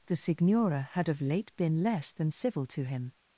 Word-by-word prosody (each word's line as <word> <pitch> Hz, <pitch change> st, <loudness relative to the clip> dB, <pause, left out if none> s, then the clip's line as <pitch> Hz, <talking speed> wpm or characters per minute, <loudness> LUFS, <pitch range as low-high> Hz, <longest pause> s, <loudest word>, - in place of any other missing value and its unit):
The 180 Hz, -, 0 dB
signora 175 Hz, 0 st, +3 dB
had 170 Hz, +5 st, -2 dB
of 150 Hz, -2 st, -2 dB
late 155 Hz, +11 st, -2 dB
been 165 Hz, -2 st, +1 dB
less 215 Hz, -10 st, 0 dB
than 155 Hz, -2 st, -1 dB
civil 155 Hz, -, 0 dB
to 140 Hz, +2 st, -5 dB
him. 130 Hz, -1 st, -6 dB
160 Hz, 195 wpm, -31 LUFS, 140-180 Hz, -, signora